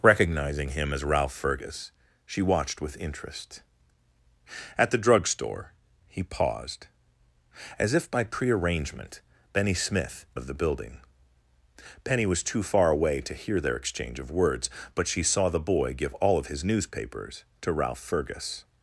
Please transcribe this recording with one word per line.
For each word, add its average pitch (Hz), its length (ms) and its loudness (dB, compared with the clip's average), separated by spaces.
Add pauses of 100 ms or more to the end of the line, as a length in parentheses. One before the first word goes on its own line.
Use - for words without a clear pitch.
Recognizing 73 640 6
him 71 240 -2
as 71 100 -2
Ralph 71 300 2
Fergus, - 580 -4 (340)
she - 160 -4
watched 90 380 2
with 71 220 -6
interest. - 640 -10 (1120)
At 113 140 4
the 123 60 4
drugstore 101 760 2 (340)
he 95 160 -6
paused. - 640 -4 (920)
As 107 160 0
if 170 160 0
by 123 140 0
prearrangement, 87 960 0 (320)
Benny 101 220 2
Smith - 520 -2 (120)
of 64 100 -10
the 67 80 -6
building. 67 460 -2 (1040)
Penny 120 200 2
was 90 200 2
too 110 180 -2
far 92 280 6
away 76 300 2
to - 140 -10
hear 104 240 -2
their 67 160 0
exchange 60 460 -8
of 64 100 -10
words, 80 400 2 (240)
but 90 140 0
she - 160 -2
saw 95 240 2
the 82 120 0
boy 78 320 0
give 65 220 -6
all 92 240 4
of 69 80 -4
his 73 160 -6
newspapers 58 800 -4 (180)
to 87 120 -2
Ralph 65 260 -2
Fergus. - 680 -6 (180)